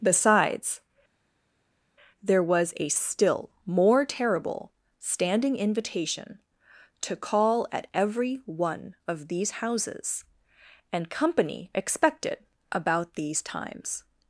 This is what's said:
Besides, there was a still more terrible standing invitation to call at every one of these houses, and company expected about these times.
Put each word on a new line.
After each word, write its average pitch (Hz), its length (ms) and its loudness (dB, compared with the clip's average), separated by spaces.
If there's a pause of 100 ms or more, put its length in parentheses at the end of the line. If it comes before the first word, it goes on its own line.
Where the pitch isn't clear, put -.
Besides, 190 760 4 (1400)
there 190 200 4
was 170 340 2
a 151 120 -4
still - 600 0 (160)
more 202 400 4
terrible - 680 -4 (260)
standing 226 580 0
invitation 208 840 -4 (640)
to - 140 -6
call 220 560 2
at - 220 -6
every 240 520 0
one 170 500 -4 (120)
of 160 220 -6
these 180 220 -2
houses, - 760 -6 (680)
and 170 180 -4
company 247 640 0
expected - 680 0 (320)
about 170 440 0
these 151 260 -4
times. - 600 -10 (260)